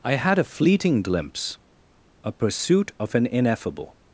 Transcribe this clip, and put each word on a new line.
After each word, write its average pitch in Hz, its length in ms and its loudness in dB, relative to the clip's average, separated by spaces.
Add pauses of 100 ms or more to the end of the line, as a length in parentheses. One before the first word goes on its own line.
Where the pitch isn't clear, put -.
I 127 100 0
had 185 260 2
a 156 40 2
fleeting 165 600 2
glimpse 85 560 -4 (640)
a 107 80 -6
pursuit 180 680 0
of 107 160 -6
an 120 120 2
ineffable. 113 720 -2 (180)